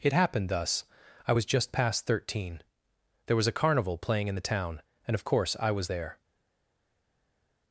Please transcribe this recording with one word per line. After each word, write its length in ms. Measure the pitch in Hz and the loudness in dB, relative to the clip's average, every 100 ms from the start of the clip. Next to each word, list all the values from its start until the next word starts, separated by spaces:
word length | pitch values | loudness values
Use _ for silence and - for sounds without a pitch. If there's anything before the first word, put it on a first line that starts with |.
It 120 | 143 | 2
happened 360 | 143 185 110 92 | 2 2 0 0
thus, 360 | 92 85 - - - - - - | -2 -2 -4 -8 -20 -20 -8 0
I 60 | |
was 140 | 117 | 0
just 280 | 110 127 - | 2 0 0
past 340 | - 120 - - | 0 0 0 -2
thirteen. 560 | 110 - 107 90 85 - _ _ _ _ _ - | -2 -2 -6 -6 -10 -14 _ _ _ _ _ 0
There 80 | |
was 140 | 117 110 | 2 2
a 100 | - | 2
carnival 380 | 160 143 92 85 | 2 4 0 -4
playing 320 | - 107 104 | 0 0 0
in 80 | |
the 60 | 98 | -4
town 420 | - 104 87 82 _ _ - | -2 -2 -2 -6 _ _ -4
and, 80 | |
of 100 | 110 | -4
course, 320 | - 127 92 - | 0 0 0 -2
I 120 | 110 | -2
was 180 | 101 87 | -2 -2
there. 320 | 90 80 - _ _ _ _ _ _ _ _ _ _ _ _ _ _ _ | -4 -6 -12 _ _ _ _ _ _ _ _ _ _ _ _ _ _ _